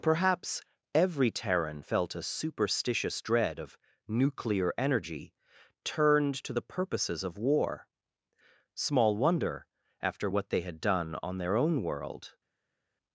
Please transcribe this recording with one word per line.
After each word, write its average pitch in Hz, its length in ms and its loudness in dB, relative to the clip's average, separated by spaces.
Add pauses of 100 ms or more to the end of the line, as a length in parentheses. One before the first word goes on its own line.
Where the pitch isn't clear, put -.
Perhaps 185 600 0 (340)
every 156 340 4
Terran 80 540 0
felt 90 320 0
a 85 80 -6
superstitious - 960 -2
dread 104 380 0
of 76 180 -10 (300)
nuclear 110 680 0
energy 87 560 -2 (520)
turned 147 600 2
to - 80 -6
the 117 100 -2
purposes 101 600 -4
of 90 160 -6
war; 113 500 0 (840)
small 110 420 2
wonder, 110 500 0 (320)
after 95 300 -2
what 98 220 -2
they 92 120 2
had 85 200 -8
done 87 420 0
on 92 140 -6
their 90 180 0
own 143 260 0
world. 73 540 -6 (800)